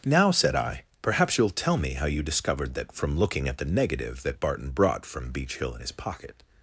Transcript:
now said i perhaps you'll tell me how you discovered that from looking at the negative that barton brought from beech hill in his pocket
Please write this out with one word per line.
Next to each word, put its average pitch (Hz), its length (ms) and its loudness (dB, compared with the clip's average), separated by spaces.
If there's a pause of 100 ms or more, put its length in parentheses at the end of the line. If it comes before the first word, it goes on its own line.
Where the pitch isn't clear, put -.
now 175 260 6
said 139 240 2
i - 300 -4 (180)
perhaps 170 340 2
you'll 110 140 4
tell - 260 0
me 67 160 -2
how 69 140 -2
you 73 160 0
discovered 71 500 -2
that - 180 -8
from 73 280 0
looking 78 280 2
at 67 120 -4
the 69 100 -4
negative 67 540 -2
that 69 160 -4
barton 67 320 -2
brought 95 340 2
from 62 260 -10
beech 65 260 -6
hill 64 180 -6
in 58 80 -14
his - 100 -10
pocket - 540 -12 (180)